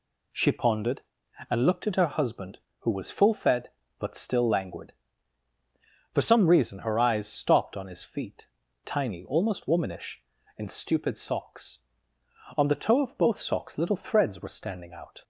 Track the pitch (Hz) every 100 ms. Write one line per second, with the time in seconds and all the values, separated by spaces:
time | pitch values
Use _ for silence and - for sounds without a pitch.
0 | _ _ _ - - - 117 107 110 139
1 | _ _ _ - - 117 139 185 214 190
2 | 160 - 127 104 95 - _ _ - 98
3 | 90 - 208 220 143 123 - _ _ _
4 | 104 - - 127 120 101 95 85 82 _
5 | _ _ _ _ _ _ _ _ _ _
6 | _ - - 233 170 170 117 98 113 107
7 | 120 107 104 - - 151 - 101 95 90
8 | - - 104 - - _ _ _ - 143
9 | 131 87 92 147 214 202 - 170 117 85
10 | - - _ _ _ - 104 - - 156
11 | 151 113 - 113 - - - - _ _
12 | _ _ _ _ - - 143 143 - 262
13 | 269 - 160 - - 87 - - 175 196
14 | - 214 147 92 98 - 107 92 87 85
15 | 78 -